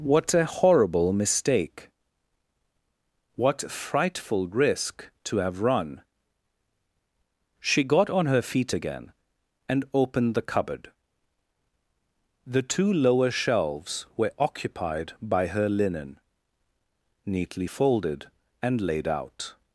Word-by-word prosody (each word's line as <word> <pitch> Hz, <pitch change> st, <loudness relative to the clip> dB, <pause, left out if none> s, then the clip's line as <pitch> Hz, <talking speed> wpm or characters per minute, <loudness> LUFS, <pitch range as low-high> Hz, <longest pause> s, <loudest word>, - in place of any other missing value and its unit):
"What 150 Hz, +4 st, +3 dB
a 170 Hz, -2 st, +5 dB
horrible 95 Hz, -, +4 dB
mistake! 105 Hz, +1 st, +1 dB, 1.5 s
What -, -, 0 dB
frightful 95 Hz, -1 st, -2 dB
risk -, -, 0 dB, 0.2 s
to -, -, -2 dB
have 95 Hz, 0 st, -2 dB
run!" 95 Hz, -, 0 dB, 1.6 s
She 145 Hz, -, +3 dB
got 150 Hz, +9 st, +4 dB
on 185 Hz, -3 st, +1 dB
her 130 Hz, -3 st, +4 dB
feet 125 Hz, +1 st, -2 dB
again, 65 Hz, -3 st, -6 dB, 0.5 s
and 135 Hz, +1 st, 0 dB
opened 125 Hz, -3 st, +1 dB
the -, -, 0 dB
cupboard. -, -, -4 dB, 1.5 s
The 130 Hz, +1 st, 0 dB
two 185 Hz, -, +1 dB
lower 130 Hz, -5 st, +4 dB
shelves 75 Hz, -9 st, -1 dB
were -, -, -1 dB
occupied 80 Hz, +1 st, -4 dB
by 105 Hz, -5 st, 0 dB
her 105 Hz, +4 st, -1 dB
linen, 90 Hz, -9 st, -2 dB, 1.1 s
neatly 95 Hz, -1 st, -4 dB
folded 105 Hz, -, 0 dB, 0.4 s
and 120 Hz, -2 st, 0 dB
laid 80 Hz, -4 st, -2 dB
out. -, -, -6 dB
110 Hz, 105 wpm, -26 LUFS, 90-130 Hz, 1.6 s, a